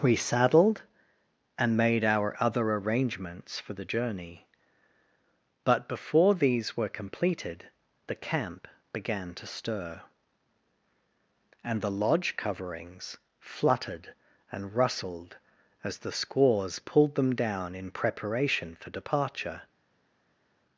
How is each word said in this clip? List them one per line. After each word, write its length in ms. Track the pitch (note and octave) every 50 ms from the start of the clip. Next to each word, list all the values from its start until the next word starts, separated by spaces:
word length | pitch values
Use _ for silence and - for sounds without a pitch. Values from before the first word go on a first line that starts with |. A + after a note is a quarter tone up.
We 140 | - B2 A#2
saddled 640 | - - - - A#2+ B2 B2+ - D#3+ F#3+ A3 G#3+ - - _ _ _ _ _ _ _ _ _ _ _ _ _ _ -
and 180 | B2 A#2 A2+
made 260 | A2 A2+ A#2 A#2 A2+ G#2+
our 320 | G#2+ G#2+ G#2+ G#2 G#2 - -
other 340 | A#2 A#2 A2+ B2 A2+ A2 G#2+
arrangements 840 | G#2 F#2+ G#2 A2+ B2+ C3+ A#2+ - - F#2+ E2+ F2 - - - - -
for 140 | - - G#2
the 120 | F#2+ F#2+
journey, 600 | - - A#2 B2 A#2+ G#2 F#2 F2 E2+ F2 - _ _ _ _ _ _ _ _ _ _ _ _ _ _ _ _ _ _ _ _ _ _ _ _ _
but 240 | C3 A#2+ A#2+ -
before 460 | - B2+ - - - - D#3+ F3 G3+ G3+
these 420 | E3+ D3+ C3 B2 A#2 G#2+ - -
were 140 | - A2 G2+
completed 760 | - - G#2 F#2+ - - F3 F#3 F3 - - F2 E2 F2 - - _ _ _ _ _ _ _
the 80 | - A2
camp 520 | - - - - D3+ A#2 F2 E2 - - - - _ _ _ -
began 420 | A2+ F#2+ - G#2+ G2 F#2 F2+ F2+
to 100 | - -
stir, 560 | - - - - A#2 A2 G2+ F2 E2+ E2 D#2 - - _ _ _ _ _ _ _ _ _ _ _ _ _ _ _ _ _ _ _ _ _ _ _ _ _ _ _ _ - _ -
and 200 | A#2+ A#2 G#2+ G#2
the 80 | G#2
lodge 440 | G2 G2+ G#2 A2+ C#3+ F3+ F3 - -
coverings 840 | - - G#2+ F#2+ - F#2 F2+ E2+ E2+ E2+ F2 F2+ F#2+ - - - - _ _ _
fluttered 800 | _ - - - - - C#3+ B2+ - - - F2+ E2 F2+ - - _ _ _ _ _ _ _
and 220 | - G#2 G2 G2 G#2
rustled 640 | A#2 B2+ A#2+ - - - F#2 F2 E2+ E2 F#2 - - _ _ _ _ _ _ _ _ -
as 160 | G#2 F#2 -
the 120 | - G2+
squaws 680 | - - - _ - C3 C#3 C3 A2+ G2+ F#2+ F#2 - -
pulled 340 | _ - - D3+ D3+ D3 C#3+
them 220 | - C3 C3 B2+
down 400 | A#2 A#2+ A2 G2+ G2 G#2+ F2+ F2+
in 160 | F#2 F#2+ F#2
preparation 840 | - - - A2+ - - - G#2 A2 B2 C#3+ C3+ - - F2+ E2 E2+ -
for 100 | - -
departure. 720 | - G2+ - - - C#3+ C#3+ B2+ - - - E2+ E2 - - _ _ _ _ _ _ _ _ _ _ _ _ _ _ _ _ _ _ _ _ _ _